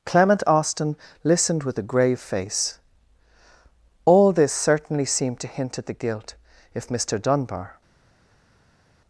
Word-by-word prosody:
Clement 190 +3 +4
Austin 155 -1 +1 0.3
listened 165 0 +2
with 130 -3 -6
a 110 - -4
grave 125 +3 +1
face. 95 +3 -4 1.2
All 195 +3 +7
this 150 -6 +3
certainly 150 -2 0
seemed 130 -2 -1
to - - -7
hint 130 0 -8
at - - -9
the - - -8
guilt 110 -4 -7 0.4
if - - -10
Mister 115 -2 -3
Dunbar. 100 -7 -3
140 Hz, 125 wpm, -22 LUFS, 120-155 Hz, 1.2 s, All